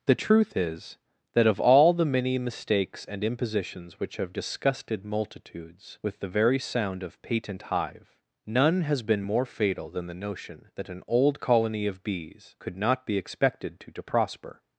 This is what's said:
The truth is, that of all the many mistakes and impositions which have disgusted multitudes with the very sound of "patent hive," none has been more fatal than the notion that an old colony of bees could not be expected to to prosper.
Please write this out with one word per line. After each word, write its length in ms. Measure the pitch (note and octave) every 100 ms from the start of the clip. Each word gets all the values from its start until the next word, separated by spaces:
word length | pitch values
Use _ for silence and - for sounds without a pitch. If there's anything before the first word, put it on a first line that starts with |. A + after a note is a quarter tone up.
The 100 | -
truth 420 | B2 - A3 A3 G2+
is, 400 | E2+ E2 - - _ _ _
that 140 | A#2 A2
of 120 | G2+
all 340 | - C3 E3
the 120 | E3+
many 320 | D#3+ C3 B2 B2+
mistakes 680 | B2 - - G2+ F#2+ -
and 180 | - G2+
impositions 760 | G#2+ A#2+ A#2 G#2+ F2+ F#2 F2 -
which 180 | G2 -
have 160 | F#2
disgusted 720 | F#2+ - - C#3 C3+ - G#2+
multitudes 920 | G#2 G#2+ G#2+ - - F2 E2 E2+ - -
with 180 | G#2+ -
the 80 | F#2+
very 300 | G2+ A2+ C3
sound 460 | - B2 G2+ F#2
of 180 | F2+ _
"patent 400 | - A#2 - F#2+ -
hive," 440 | F2+ D#2+ - - _ _ _
none 380 | - A#2 D3 F#3
has 220 | D3 C#3
been 200 | A2 G2+
more 220 | G2 A2
fatal 460 | B2+ - G#2 F2 D#2+
than 160 | F2+ F2
the 80 |
notion 560 | F2 G#2 F#2 - D#2+ - -
that 120 | G2
an 160 | F2+ -
old 360 | A#2+ C#3+ C#3+
colony 440 | - A#2 A2+ A2 G#2
of 160 | F#2
bees 540 | - F#2 D#2+ - - _
could 180 | - F2+
not 280 | G#2+ B2+ -
be 120 | G2+
expected 600 | - - C3+ - F2 E2+
to 100 | -
to 100 | -
prosper. 600 | - A#2 G#2 - - - _